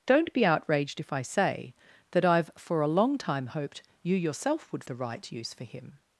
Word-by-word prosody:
Don't 315 +5 +5
be 250 -5 +5
outraged 150 -3 +2
if 155 -1 -7
I 135 - -1
say 65 - -1 0.4
that 180 0 +4
I've 170 -2 +5
for 165 -3 -1
a 150 - +2
long 210 - +4
time 135 - -3
hoped 140 +3 -7 0.2
you 180 +1 +1
yourself 195 - -2
would - - -7
the 135 - -9
right 120 -2 -7
use 115 -1 -7
for 130 - -13
him." 135 +5 -16
155 Hz, 205 wpm, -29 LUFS, 135-190 Hz, 0.4 s, Don't